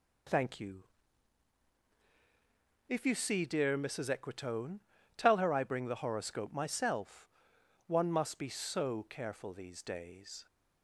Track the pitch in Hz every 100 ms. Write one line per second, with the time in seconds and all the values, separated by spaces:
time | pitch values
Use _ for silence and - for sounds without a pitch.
0 | _ _ - 156 127 - 101 95 - _
1 | _ _ _ _ _ _ _ _ _ _
2 | _ _ _ _ _ _ _ _ - 247
3 | 269 226 - 202 160 156 143 143 143 -
4 | 131 127 - - 131 113 127 202 _ _
5 | _ - 233 208 185 139 131 127 123 120
6 | 127 110 - - 104 143 156 - 240 123
7 | 98 - - _ _ _ _ _ - 165
8 | 170 165 151 - 135 - - 190 139 113
9 | 104 - 113 - 107 92 90 87 - 90
10 | 85 92 101 - - _ _ _